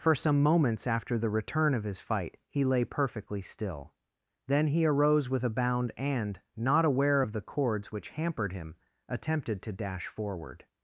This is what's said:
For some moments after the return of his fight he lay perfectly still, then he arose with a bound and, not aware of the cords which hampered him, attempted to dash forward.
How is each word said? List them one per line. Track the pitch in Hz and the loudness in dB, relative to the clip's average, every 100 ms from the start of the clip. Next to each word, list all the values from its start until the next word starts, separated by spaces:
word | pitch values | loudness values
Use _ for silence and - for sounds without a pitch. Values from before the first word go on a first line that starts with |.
For | 160 | 2
some | 151 156 143 | 2 4 4
moments | 147 170 135 110 123 | 6 4 4 2 0
after | 117 - 117 | -2 0 0
the | 110 | 2
return | 107 - 156 156 | 0 -2 0 2
of | 123 | 2
his | 104 95 | -2 -6
fight | - 104 87 - _ | -2 -2 -2 -10 _
he | 143 | 0
lay | 131 127 | 2 2
perfectly | 123 - 139 113 - 101 | 0 0 -2 -2 -6 -6
still, | - - 104 76 71 _ _ _ _ _ - | -6 -6 -4 -4 -10 _ _ _ _ _ -2
then | 143 | 0
he | 156 160 | 2 2
arose | 160 143 147 151 127 | 2 2 4 2 2
with | 131 | 0
a | 120 | 0
bound | 113 123 123 123 | 0 0 0 -2
and, | - 139 131 104 92 _ | -2 -2 -2 -2 -6 _
not | - 120 151 | -4 2 4
aware | 160 131 143 143 | 4 4 4 2
of | 127 | 2
the | 107 | -2
cords | - - 131 107 - | -4 -2 0 0 -4
which | 104 - | -8 -8
hampered | - 165 - 101 | -4 -4 -2 -4
him, | 95 80 80 _ _ - | -4 -8 -12 _ _ -8
attempted | 120 - 156 123 101 | -6 -2 -2 -2 -4
to | - | -4
dash | 95 101 92 - | -6 -4 -4 -8
forward. | - 104 92 71 65 - _ | -6 -4 -4 -8 -12 -20 _